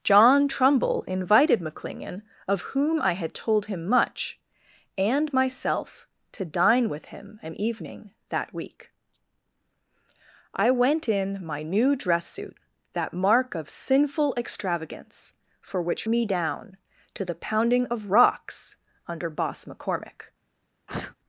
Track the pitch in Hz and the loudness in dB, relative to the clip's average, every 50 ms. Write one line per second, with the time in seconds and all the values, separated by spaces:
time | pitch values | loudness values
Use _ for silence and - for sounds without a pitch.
0 | _ - 196 202 220 247 277 285 285 277 - - 262 277 294 247 - - - 170 | _ 6 6 8 8 8 6 6 4 2 0 2 2 4 4 4 2 0 0 -2
1 | - - 185 185 185 180 208 233 302 294 254 180 170 156 - - - - - - | -2 -4 -4 -4 2 4 6 6 6 4 2 0 0 -8 -8 -8 -8 -8 -8 -8
2 | - - 180 202 - _ _ _ - - 202 190 - - - 269 285 311 330 311 | -8 -8 -10 -10 -12 _ _ _ -2 -2 -2 -2 -2 -4 -2 0 0 0 0 0
3 | - 190 170 190 175 160 _ - - - 220 214 202 - 208 170 165 180 247 240 | 0 0 0 -2 -4 -6 _ -6 -2 0 0 0 0 -2 -6 -4 -2 2 2 2
4 | 156 - _ - - - - _ _ _ _ _ _ _ _ _ _ _ _ - | 2 0 _ -10 -10 -10 -10 _ _ _ _ _ _ _ _ _ _ _ _ -2
5 | 190 214 262 285 311 294 - 254 262 262 - - - 175 156 - 277 - - - | 0 0 2 0 0 0 0 0 0 0 -2 -2 -2 -2 -2 -2 -4 -8 -16 -20
6 | - _ _ _ _ _ - - 175 160 - 175 175 202 240 254 247 196 147 156 | -20 _ _ _ _ _ -8 -6 -6 -4 0 2 4 4 4 4 2 0 -2 -6
7 | - - - 147 - - - - - 160 - - 202 233 226 - 160 143 - - | -8 -12 -14 -14 -12 -14 -16 -10 -10 -10 -4 -2 -2 -2 -2 -4 -8 -10 -10 -12
8 | - 202 _ _ _ _ 170 151 - - - 165 - - _ _ - _ _ _ | -14 -18 _ _ _ _ -4 -4 -4 -4 -8 -8 -8 -8 _ _ -20 _ _ _
9 | _ _ _ _ _ _ _ _ _ _ _ _ _ _ _ _ _ _ _ _ | _ _ _ _ _ _ _ _ _ _ _ _ _ _ _ _ _ _ _ _
10 | _ _ _ _ _ - - - _ _ - - 196 240 262 240 240 269 302 320 | _ _ _ _ _ -20 -20 -20 _ _ -2 0 2 2 4 4 4 2 2 0
11 | - 233 208 196 190 196 196 196 175 160 151 151 156 156 180 208 247 277 285 269 | 0 0 0 0 0 -2 -4 -6 -6 -6 -6 -6 -4 0 2 2 4 4 2 0
12 | - 185 170 170 - - - - - - - _ _ _ _ _ _ _ _ 170 | 2 0 2 2 2 -2 -2 -2 -4 -8 -12 _ _ _ _ _ _ _ _ -4
13 | 160 - - 180 185 196 220 254 254 254 - 165 156 - - - - - 269 277 | -4 -4 -2 0 2 4 4 4 2 0 -6 -8 -4 -4 -2 -2 0 2 4 4
14 | 294 285 - - 294 285 - 247 240 - - - - 190 175 160 160 151 - - | 2 2 0 0 0 0 0 -2 -4 -4 -6 -4 -2 -2 -2 -2 -4 -8 -10 -14
15 | - _ - - - - _ _ _ _ _ _ _ - - 185 170 170 170 - | -12 _ -6 -6 -6 -6 _ _ _ _ _ _ _ -6 -4 -2 0 0 -2 -2
16 | - 220 226 240 233 202 190 175 170 156 139 - - - 190 _ _ _ _ _ | 0 0 0 0 2 0 0 -2 -2 -2 -4 -6 -10 -18 -20 _ _ _ _ _
17 | _ _ _ - 196 180 170 _ - - 220 214 233 240 247 247 247 247 247 226 | _ _ _ -6 -6 -6 -6 _ -6 -2 0 2 2 4 2 2 2 0 -2 -4
18 | 208 202 190 220 247 - - - _ - - - - - - _ _ _ _ _ | -2 4 6 6 6 6 4 -2 _ -6 -4 -4 -4 -4 -8 _ _ _ _ _
19 | _ - 170 160 180 165 156 - 165 139 - - - - - _ - 196 180 - | _ -10 -8 -6 -6 -6 -4 -2 -4 -2 -2 -4 -6 -6 -10 _ -4 -4 -4 -4
20 | - - _ - - - _ _ _ _ _ _ _ _ _ _ _ - - - | -6 -10 _ -20 -20 -20 _ _ _ _ _ _ _ _ _ _ _ -8 -8 -8
21 | - - - _ _ | -8 -10 -16 _ _